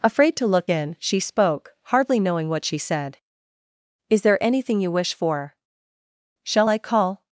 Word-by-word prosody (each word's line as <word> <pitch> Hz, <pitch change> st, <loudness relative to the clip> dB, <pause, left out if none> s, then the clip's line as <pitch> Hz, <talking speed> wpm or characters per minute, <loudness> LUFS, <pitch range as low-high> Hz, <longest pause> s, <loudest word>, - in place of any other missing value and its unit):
Afraid 285 Hz, +8 st, +4 dB
to 245 Hz, -, 0 dB
look 180 Hz, -2 st, +1 dB
in, 160 Hz, -1 st, -2 dB
she 195 Hz, -, 0 dB
spoke, 185 Hz, -7 st, 0 dB
hardly 255 Hz, -1 st, +2 dB
knowing 170 Hz, -4 st, -1 dB
what 160 Hz, -1 st, -3 dB
she 155 Hz, -, -2 dB
said. 140 Hz, -3 st, -5 dB, 0.9 s
"Is 220 Hz, -2 st, +3 dB
there 205 Hz, -2 st, +4 dB
anything 235 Hz, -3 st, 0 dB
you 180 Hz, -2 st, -1 dB
wish 180 Hz, 0 st, 0 dB
for? 145 Hz, -4 st, -4 dB, 0.9 s
Shall 215 Hz, -1 st, +3 dB
I 215 Hz, -, +3 dB
call 200 Hz, -4 st, -1 dB
190 Hz, 165 wpm, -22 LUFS, 160-220 Hz, 0.9 s, Afraid